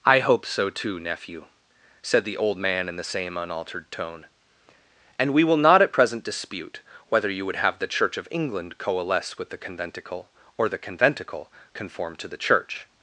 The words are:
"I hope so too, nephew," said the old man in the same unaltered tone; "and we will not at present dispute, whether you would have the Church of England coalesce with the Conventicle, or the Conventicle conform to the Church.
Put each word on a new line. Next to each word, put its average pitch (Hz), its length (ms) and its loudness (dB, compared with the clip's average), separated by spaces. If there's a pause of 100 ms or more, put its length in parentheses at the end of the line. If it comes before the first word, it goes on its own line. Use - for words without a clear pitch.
"I 131 140 8
hope 123 280 4
so 98 240 0
too, 95 280 -4
nephew," 85 460 -8 (560)
said 113 240 2
the 104 120 -6
old 104 200 0
man 92 320 -2
in 85 60 -8
the 87 80 -8
same 90 340 -6
unaltered 85 540 -8
tone; 82 340 -10 (960)
"and 139 120 0
we 151 120 6
will 160 140 4
not 165 260 8
at 165 100 2
present 117 320 4
dispute, - 580 -10 (280)
whether 104 200 2
you 95 160 -4
would 90 120 -4
have 95 220 0
the 92 140 -4
Church - 240 0
of 92 140 -10
England 104 460 -4
coalesce 92 600 -2
with 90 120 -8
the 92 80 -10
Conventicle, 90 720 -10 (280)
or 113 120 0
the 92 100 -4
Conventicle 95 720 0 (220)
conform 87 420 -8
to 87 140 -12
the 82 80 -10
Church. - 500 0 (160)